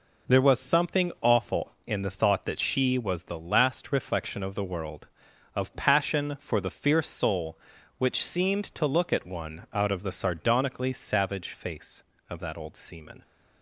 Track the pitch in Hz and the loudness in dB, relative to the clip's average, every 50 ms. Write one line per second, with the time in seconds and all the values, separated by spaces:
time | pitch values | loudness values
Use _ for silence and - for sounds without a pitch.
0 | _ _ _ _ _ - 127 131 131 139 127 - - - - 170 175 - - 185 | _ _ _ _ _ 4 4 6 8 6 4 4 2 2 2 2 2 2 0 0
1 | 180 175 - _ - 120 120 120 - - 98 85 - - _ _ _ - 110 98 | 0 0 -4 _ 4 4 4 4 4 0 -2 -2 -2 -4 _ _ _ -4 -4 -2
2 | 98 98 - - - 101 98 95 _ 107 101 - - - - 139 135 127 127 127 | -2 -4 0 2 4 4 4 2 _ -4 -4 -2 -2 -2 0 2 2 2 2 0
3 | 117 104 92 87 - - 87 80 82 85 101 110 127 131 - - - - - 135 | 0 -2 -2 -2 -4 -8 -8 -8 -4 0 2 2 2 2 -2 -8 -6 -2 -2 -2
4 | - - 110 98 - - - 101 98 98 95 101 98 90 90 85 80 78 78 76 | 0 0 -2 -2 -2 -4 -6 -4 -6 -4 -4 -4 -4 -4 -4 -4 -4 -6 -8 -10
5 | - _ _ _ - - _ _ _ _ _ 104 98 - _ - - 143 139 151 | -16 _ _ _ -20 -20 _ _ _ _ _ -4 -4 -4 _ 0 2 4 4 4
6 | - - - 147 143 147 143 - - - 120 104 87 92 - - - 143 151 160 | 2 0 -2 -2 -2 -4 -8 -10 -4 0 0 0 0 -2 -6 -2 0 2 2 2
7 | 151 - - - - 117 101 90 82 80 - _ - - - - - _ _ _ | 0 -2 -4 0 0 2 2 0 -2 -4 -8 _ -20 -20 -20 -20 -20 _ _ _
8 | 127 131 - - - - - 175 185 190 196 202 208 - _ - 156 139 135 165 | -2 0 0 0 -4 -2 -2 -2 0 0 -2 -2 -4 -8 _ -2 -2 2 2 0
9 | 175 - 120 98 - 90 92 85 80 78 80 82 - _ - 104 104 101 101 90 | 2 2 0 -2 -2 -4 -6 -6 -6 -6 -8 -10 -14 _ -2 0 2 2 0 -2
10 | 104 98 - - - - - 80 _ 117 117 127 135 131 - - 127 131 123 - | -2 -4 -4 0 0 -2 -2 2 _ 4 4 4 2 0 -4 -4 -4 -4 -4 -4
11 | - - - 101 98 95 101 95 - - - - - 90 82 - - - - - | -4 0 2 2 2 0 -2 -6 -6 -10 -14 -8 -8 -8 -8 -8 -10 -14 -14 -16
12 | _ _ _ _ _ _ 87 80 90 80 78 82 78 78 - - - - 90 82 | _ _ _ _ _ _ -8 -6 -6 -8 -6 -8 -10 -10 -10 -10 -12 -10 -12 -14
13 | 78 80 - - - _ _ _ _ _ _ _ | -14 -16 -20 -20 -20 _ _ _ _ _ _ _